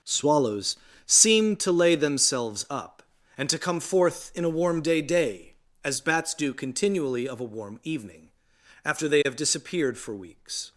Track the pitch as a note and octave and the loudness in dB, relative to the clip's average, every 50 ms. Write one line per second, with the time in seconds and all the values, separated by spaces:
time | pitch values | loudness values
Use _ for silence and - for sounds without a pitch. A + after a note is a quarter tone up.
0 | _ - - - - D3 D3+ D3+ C3 A2+ G#2 G2+ F#2+ - - - _ _ - - | _ -4 -4 0 2 4 4 4 2 0 -2 -4 -6 -6 -8 -8 _ _ -20 -20
1 | _ - - - - A3 A3 A3 A3 G#3+ G3+ - - F#3+ F3 E3+ F3 E3+ E3+ D3 | _ 2 6 6 8 8 8 6 4 2 0 0 0 0 4 4 6 6 6 4
2 | D3 D3 C#3+ C3 - - C#3 B2+ A#2+ A2+ G#2 G2 - _ C#3+ B2+ F#2 - _ - | 2 0 2 2 0 0 0 -2 -4 -4 -6 -10 -8 _ -8 -8 -8 -10 _ -20
3 | _ _ _ _ _ _ _ - C#3 C#3+ D#3+ D3+ - F3+ F3 E3 - - F#3+ F#3 | _ _ _ _ _ _ _ -6 -2 -2 -2 -2 -2 -2 -2 -2 -2 0 2 4
4 | F3+ E3+ E3+ - - - - F3+ E3+ E3 D#3+ D#3+ F3 F3 E3+ E3 D3 E3 E3 D#3+ | 4 4 2 -2 -14 -10 -6 -2 -2 -2 0 0 0 0 0 0 0 0 0 0
5 | D3+ D3 E3+ F3 D#3+ A#2+ G2 F2 - - - _ _ _ _ _ - C#3+ C3+ A#2+ | 0 2 2 2 2 0 -4 -8 -16 -20 -20 _ _ _ _ _ -6 -4 -4 -2
6 | - E3 D#3+ E3 D#3+ - - - D3+ C#3 A#2+ - C#3+ C3 B2+ - G3+ G3+ G3+ F3+ | 0 0 0 0 -2 -4 -4 -4 -4 -4 -4 -6 -8 -6 -4 -2 0 0 0 0
7 | D3 C3 B2+ A#2+ B2 C3+ B2+ A#2 B2 A#2 G#2+ A2+ G#2 G2 G#2+ A#2 _ D#3+ D#3+ C3+ | -2 -2 -4 -4 -4 -6 -6 -8 -10 -10 -8 -12 -12 -12 -14 -12 _ -6 -6 -6
8 | G#2+ F#2 E2 D#2+ D#2+ _ _ _ _ _ _ _ _ - - - _ D3+ D3+ - | -8 -12 -18 -20 -20 _ _ _ _ _ _ _ _ -20 -20 -8 _ -6 -4 -2
9 | D#3+ D3 D3 D3 C#3+ C#3 B2 B2+ D3+ - - D3+ - - - F3 D3 B2+ A#2 - | 0 2 4 4 2 2 -2 -2 -2 -2 -2 -4 -4 -6 -2 0 0 -2 -2 -6
10 | - - G#2+ G2 F#2 E2+ - _ _ - - - - - _ | -10 -10 -10 -10 -12 -16 -20 _ _ -12 -10 -10 -10 -10 _